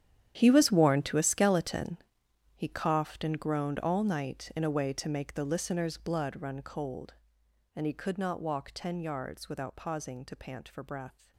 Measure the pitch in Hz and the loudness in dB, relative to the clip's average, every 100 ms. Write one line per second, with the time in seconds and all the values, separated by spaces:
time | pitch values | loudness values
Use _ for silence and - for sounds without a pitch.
0 | _ _ _ - 240 269 - 175 156 139 | _ _ _ 6 10 10 8 6 6 6
1 | - 151 160 - 202 180 - - - 170 | 2 0 2 4 4 4 0 -4 -6 -8
2 | _ _ _ _ _ _ 156 - 165 156 | _ _ _ _ _ _ -8 -2 2 2
3 | 151 - 156 156 156 151 143 143 165 185 | 0 -4 -4 -2 0 0 0 -2 0 0
4 | 214 156 135 - - - 160 147 139 139 | 2 0 -4 -8 -8 -2 0 0 0 -2
5 | 156 147 143 - 143 170 - 175 165 - | -2 -4 -4 -4 -2 -2 -2 -2 -2 -4
6 | - 190 143 - 139 135 - - 143 127 | -4 -2 -2 -6 -8 -8 -8 -6 -6 -6
7 | - - _ _ _ _ _ - 151 147 | -12 -20 _ _ _ _ _ -4 -4 -2
8 | 196 185 190 170 160 139 - - 175 175 | -6 -2 -4 -2 -4 -4 -6 -8 -6 -4
9 | 160 139 131 - - 143 131 - - 156 | -4 -6 -8 -10 -10 -8 -8 -8 -6 -6
10 | - 127 123 - - 127 - - 139 143 | -6 -12 -12 -14 -12 -12 -12 -14 -10 -10
11 | 127 _ _ | -10 _ _